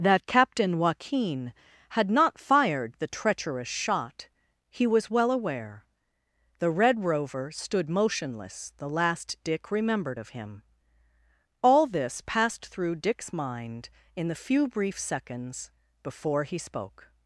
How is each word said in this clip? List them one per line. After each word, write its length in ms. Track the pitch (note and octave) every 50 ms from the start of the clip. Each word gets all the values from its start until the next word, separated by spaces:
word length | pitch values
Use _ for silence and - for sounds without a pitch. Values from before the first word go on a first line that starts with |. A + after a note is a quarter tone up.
That 240 | F3 G3 G3 F#3 _
Captain 540 | - - B3 C4 _ _ - G#3 F#3 F3 E3
Joaquin 720 | E3+ E3+ D#3 _ - - C#4+ C4+ A#3 F#3 D3 C3 B2 B2 - _ _ _ - _ _ _
had 200 | - A3+ G#3+ F#3+
not 300 | G#3+ C#4 E4 D#4+ - -
fired 560 | - - C4+ C#4+ C#4 G3 D3+ C3+ A#2+ A2+ -
the 80 | _ D#3+
treacherous 640 | - - - - A3 G3 - - E3 C3+ B2 B2
shot 640 | - - - - - G3+ E3+ A#2+ A#2+ _ - - _ _ _ _ _ _ _ _
he 200 | _ - - A#3+
was 240 | A#3 A3 A3+ - -
well 180 | A3 A#3 A#3 A#3+
aware. 560 | C4 B3+ A3 F3 C#3 B2 A2 G#2+ G#2 G#2 _ _ _ _ _ _ _ _ _ _ _ _ _ _ _
The 140 | _ E3+ E3+
Red 320 | D#3+ F3 A3 B3+ C4 A3 F#3+
Rover 480 | F3 D#3 D3 D3 C3 - C3+ C3 D3+
stood 360 | - - - - - F#3+ D#3+
motionless 880 | C#3+ E3+ F#3+ G#3+ G#3+ - - D#3+ C3+ A#2+ G#2+ G2 F#2+ - - - - _
the 120 | _ D3 C#3+
last 480 | D3 D#3+ E3+ E3+ E3+ E3+ - - - _ _
Dick 260 | E3 D#3+ D#3+ - -
remembered 500 | G3+ G#3+ A3 A3+ A3 G#3 E3+ C3+ B2
of 120 | A#2+ A2 -
him. 340 | - B2 G#2+ G#2 G#2 G#2 _ _ _ _ _ _ _ _ _ _ _ _ _ _ _ _ _ _ _ _
All 240 | - B3+ C4 D4 D#4+
this 380 | C4+ F#3 D#3 B2+ B2 - - -
passed 400 | - - A3+ A3+ A#3 - - -
through 300 | - - - F3+ E3+ E3+
Dick's 380 | D#3 - F#3+ A#3 - - - -
mind 560 | D#3+ C#3+ C3 A#2+ A#2+ A#2 A#2 A#2 A#2 A#2 - _ _ _ _ _
in 140 | F3+ E3 E3+
the 80 | D#3+
few 320 | - - - C4 C#4+ D4 B3+
brief 280 | - G#3+ G3 G3 F3+
seconds 720 | - - - E3 C3 _ - B2+ B2 B2 B2+ B2+ - - - _ _ _ _ _ _
before 440 | - C#3 - - - D#3+ C#3+ C#3+ D3
he 140 | - F#3
spoke. 520 | E3 - - - A#2+ G2+ G2 _ - - _ _ _ _